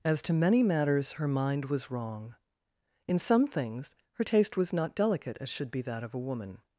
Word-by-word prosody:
As 155 -2 +1
to 170 - +1
many 185 +10 +5
matters 145 - +2
her 150 -2 -3
mind 140 0 0
was 140 -1 -4
wrong. 115 -2 -7 0.7
In 180 0 +2
some 235 +7 +5
things 130 - -6 0.2
her 230 - -1
taste 215 -3 +3
was 185 -2 0
not 165 -2 -2
delicate 200 - 0
as 135 - -5
should 145 -4 -5
be 130 +1 -4
that 120 -2 -7
of 120 - -11
a 125 -1 -5
woman. 110 -8 -7
145 Hz, 205 wpm, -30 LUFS, 125-180 Hz, 0.7 s, many